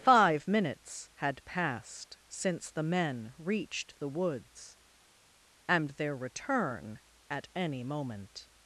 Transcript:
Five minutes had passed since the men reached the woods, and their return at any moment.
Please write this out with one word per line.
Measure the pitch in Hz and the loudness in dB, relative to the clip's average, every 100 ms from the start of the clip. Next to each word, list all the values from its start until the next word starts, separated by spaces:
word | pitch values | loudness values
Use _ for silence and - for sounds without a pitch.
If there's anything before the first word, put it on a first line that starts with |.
Five | - 240 190 151 - | 10 10 8 4 2
minutes | 214 165 - - - - - | 2 2 -2 -10 -14 -14 -4
had | 143 135 | -2 -2
passed | - 180 165 117 - - - - - | -6 -2 0 -2 -8 -16 -16 -20 -16
since | - 190 170 - | -4 -2 -2 -6
the | - | -4
men | 156 180 165 123 110 135 | 0 2 0 -2 -10 -8
reached | 165 214 - - - - | -4 -2 -2 -8 -10 -8
the | 143 | -6
woods, | 143 180 131 90 - - - - - - - _ _ _ _ - | -2 -2 -2 -8 -20 -20 -20 -20 -20 -20 -20 _ _ _ _ 0
and | 175 147 | 0 0
their | 139 151 135 | -4 -4 -4
return | 127 - - 262 165 113 107 107 - - _ | -8 -8 -2 0 0 -4 -10 -14 -18 -20 _
at | 143 - 175 | -8 -6 -4
any | 175 131 | -4 -4
moment. | 123 151 131 104 101 - - _ | -6 -6 -6 -8 -14 -18 -20 _